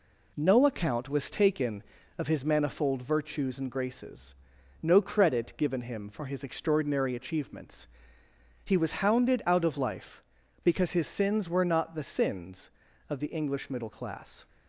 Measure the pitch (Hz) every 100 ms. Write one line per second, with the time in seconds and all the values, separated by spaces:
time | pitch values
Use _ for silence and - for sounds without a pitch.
0 | _ _ _ - 165 220 277 - 165 120
1 | 127 143 - - 202 - 123 104 - -
2 | - - 147 156 139 151 143 - 143 131
3 | 123 151 - - 135 123 131 131 127 -
4 | - - - - - - - - 160 185
5 | 196 - 180 123 117 - 147 127 120 110
6 | 101 - 135 139 139 - - 151 151 139
7 | 135 120 - 160 131 95 - - - -
8 | - - _ _ - - - 190 160 -
9 | 196 233 247 254 - 180 165 139 123 95
10 | - - _ _ _ _ - 170 180 175
11 | 151 - 196 214 170 175 180 165 - 160
12 | 143 - 196 98 87 92 - _ _ _
13 | _ 139 147 160 147 139 - 127 110 -
14 | 110 98 - - - _